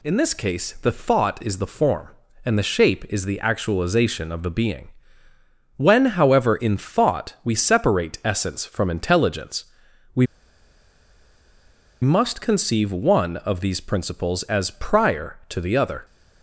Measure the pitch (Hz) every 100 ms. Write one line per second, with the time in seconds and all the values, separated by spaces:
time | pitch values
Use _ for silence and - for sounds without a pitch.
0 | 147 208 320 - 104 87 - - 123 -
1 | - 226 101 - 110 92 95 - 147 82
2 | - - _ - - 107 101 - 208 92
3 | - 101 92 98 113 110 - 95 90 113
4 | 117 - 80 85 87 85 113 73 - -
5 | _ - - - _ _ _ - 147 226
6 | 269 180 143 135 120 104 117 101 - -
7 | 214 82 - - 120 110 - 226 226 95
8 | 82 - 117 95 87 71 - - 95 85
9 | - 175 104 76 - - - _ _ _
10 | _ - 127 _ _ _ _ _ _ _
11 | _ _ _ _ _ _ _ _ _ _
12 | 127 180 240 - - 214 - 110 104 90
13 | 131 196 85 85 - 90 98 90 - 101
14 | - - 87 90 - 104 92 - - 208
15 | 220 80 73 - - - 87 123 117 71
16 | - _ _ _